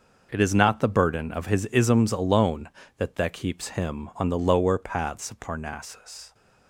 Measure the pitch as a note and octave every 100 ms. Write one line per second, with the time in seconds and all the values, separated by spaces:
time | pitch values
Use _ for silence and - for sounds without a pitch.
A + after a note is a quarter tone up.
0 | _ _ _ G2+ G2 G2+ G#2+ A2 A2+ G2
1 | F2 D#2+ D#2 D#2+ E2+ G2+ G#2 B2+ A#2 A#2
2 | G#2+ G2 F#2 G#2 G2 D2 D2 - - _
3 | F2+ - E2+ - F2+ E2 - - E2+ D2
4 | D2 - F#2 F2 F2+ F2+ F2+ F#2 - F2
5 | D#2 D2 - - - E2 D2+ D2+ - -
6 | - - - _ _ _